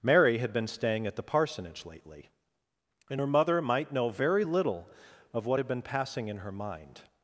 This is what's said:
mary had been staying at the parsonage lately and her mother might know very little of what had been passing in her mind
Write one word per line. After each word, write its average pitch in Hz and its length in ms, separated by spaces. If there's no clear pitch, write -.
mary 139 360
had 120 120
been 113 160
staying 110 380
at 101 100
the 117 80
parsonage 110 640
lately 78 440
and 139 120
her 139 60
mother 156 340
might 131 320
know 120 180
very 160 340
little 160 460
of 113 120
what 131 140
had 131 100
been 127 140
passing 131 480
in 104 80
her 98 140
mind 87 520